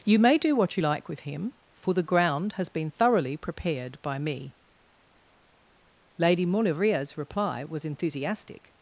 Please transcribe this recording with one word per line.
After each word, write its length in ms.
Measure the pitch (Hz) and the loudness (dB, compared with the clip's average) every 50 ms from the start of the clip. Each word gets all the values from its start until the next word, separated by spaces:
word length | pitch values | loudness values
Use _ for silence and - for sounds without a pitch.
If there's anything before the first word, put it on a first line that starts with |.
| _ | _
You 160 | 202 214 220 | 2 4 6
may 180 | 226 240 294 | 6 6 6
do 180 | 320 - 311 294 | 4 4 2 2
what 220 | 247 196 170 - | 2 2 0 0
you 60 | - | -2
like 280 | 160 147 151 - - | 0 0 0 -2 -4
with 140 | - 156 - | -10 -12 -10
him, 320 | - 143 143 143 180 247 - _ _ _ _ | -8 -10 -8 -6 -8 -8 -10 _ _ _ _
for 200 | _ - 185 180 | _ -2 0 0
the 100 | 185 170 | 0 0
ground 500 | - 175 175 175 170 143 147 180 208 - | 2 4 4 4 4 2 0 -4 -4 -4
has 160 | - 180 - | -6 -8 -6
been 220 | _ 160 156 156 | _ -6 -6 -6
thoroughly 460 | - - 226 247 240 190 139 127 143 | 0 2 4 4 4 4 2 0 -6
prepared 640 | 151 - - 160 - - 180 151 127 123 131 131 - | -6 -6 -8 -8 -4 -4 -2 -2 -2 -6 -8 -12 -8
by 180 | - 147 139 139 | -6 -6 -4 -2
me.' 340 | 147 156 139 120 135 135 - _ _ _ _ _ _ _ _ _ _ _ _ _ _ _ _ _ _ _ _ _ _ _ _ _ _ _ _ _ _ _ _ | -2 -4 -4 -6 -8 -12 -16 _ _ _ _ _ _ _ _ _ _ _ _ _ _ _ _ _ _ _ _ _ _ _ _ _ _ _ _ _ _ _ _
Lady 280 | - 170 170 180 170 180 | 2 4 4 4 4 2
Maulevrier's 720 | 175 185 214 226 190 147 156 202 220 196 139 139 143 - | 0 2 2 2 0 0 2 2 2 2 0 -2 -4 -8
reply 460 | 160 143 _ - 202 208 180 123 120 139 | -10 -10 _ -4 -2 -2 -2 -4 -6 -8
was 220 | 156 160 151 - | -8 -8 -6 -6
enthusiastic. 880 | 156 147 - 175 160 131 139 135 165 214 - - - - - _ _ _ _ | -6 -4 -2 -4 -4 -2 -4 -4 -4 -4 -6 -10 -18 -18 -20 _ _ _ _